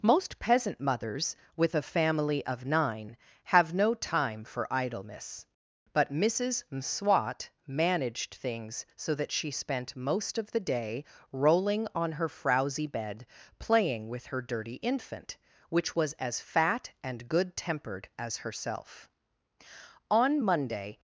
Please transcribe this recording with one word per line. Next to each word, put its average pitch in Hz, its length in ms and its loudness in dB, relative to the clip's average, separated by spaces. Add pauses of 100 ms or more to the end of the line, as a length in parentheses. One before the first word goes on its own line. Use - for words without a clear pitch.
Most 269 380 4
peasant 233 420 2
mothers 123 540 -2 (220)
with 165 180 2
a 147 80 2
family 156 640 0
of 127 180 -4
nine 117 520 0 (280)
have 170 280 6
no 214 220 4
time 120 500 0
for - 280 -2
idleness, 117 720 -4 (480)
but 151 160 4
Missus 226 640 0
M'Swat 135 800 0 (180)
managed 147 680 0
things 113 600 -6
so - 200 -4
that 143 180 -2
she 151 180 -4
spent 127 460 -6
most 147 420 -2
of 208 140 -8
the 226 80 0
day 123 420 -2 (300)
rolling 185 640 4
on 165 160 0
her 156 160 -2
frowsy 139 580 2
bed 110 400 -6 (320)
playing 147 480 2
with 120 200 -8
her 127 140 -4
dirty 117 360 -6
infant, - 600 -4 (320)
which - 280 0
was 156 160 2
as 123 260 -4
fat 175 540 0 (100)
and 123 240 -8
good 180 300 0
tempered 120 500 -4 (100)
as 117 220 -6
herself. - 720 -8 (1000)
On 269 320 4
Monday 120 600 0 (160)